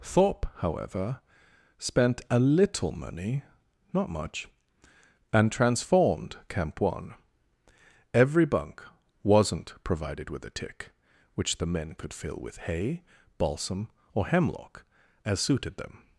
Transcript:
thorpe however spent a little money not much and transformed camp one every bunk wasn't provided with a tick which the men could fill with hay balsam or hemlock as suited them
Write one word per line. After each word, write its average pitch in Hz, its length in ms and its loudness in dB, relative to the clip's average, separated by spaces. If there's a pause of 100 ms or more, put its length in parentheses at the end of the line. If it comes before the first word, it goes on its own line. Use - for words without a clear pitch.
thorpe - 460 2 (100)
however 90 640 -4 (560)
spent - 520 0
a 120 100 4
little 147 520 4
money 110 520 -6 (500)
not 185 160 -2
much - 380 -8 (880)
and 110 180 6
transformed 120 880 2 (120)
camp 80 320 -4
one 87 340 -4 (1000)
every 147 320 6
bunk 80 380 -4 (400)
wasn't 101 600 4
provided 78 460 -6
with 65 140 -10
a 55 60 -14
tick - 420 -12 (440)
which - 220 -4
the 87 80 -2
men 82 300 -4
could - 180 -12
fill - 240 -10
with 58 200 -12
hay 104 460 -4 (340)
balsam 90 520 -4 (240)
or 143 140 0
hemlock - 560 -2 (400)
as 101 160 -2
suited - 360 -2
them - 280 -16 (140)